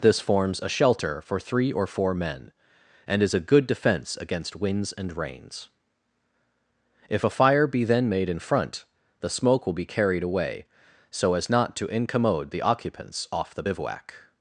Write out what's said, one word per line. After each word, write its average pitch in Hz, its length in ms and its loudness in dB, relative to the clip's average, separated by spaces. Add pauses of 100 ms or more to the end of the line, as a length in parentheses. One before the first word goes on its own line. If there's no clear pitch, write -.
This 110 180 6
forms 95 420 0
a 98 80 -6
shelter 110 520 2
for 98 180 -4
three 123 320 -2
or 101 140 0
four 95 280 0
men, 73 380 -4 (540)
and 101 160 0
is 101 120 4
a 101 60 2
good 131 280 4
defense 110 500 0
against 85 380 -6
winds 98 380 -2
and 92 220 -8
rains. 67 540 -10 (1400)
If - 180 0
a 107 60 4
fire 139 380 4
be 123 160 0
then 120 240 2
made 95 220 0
in 82 100 -4
front, - 460 -4 (340)
the 87 100 -4
smoke 127 360 2
will 87 80 -2
be 87 120 -4
carried 92 380 0
away, 87 420 -4 (460)
so 92 220 2
as 87 160 -2
not 120 260 2
to 104 120 -4
incommode 110 640 0
the 87 100 -6
occupants - 680 -4
off 85 220 -4
the - 100 -8
bivouac. 80 520 -6 (280)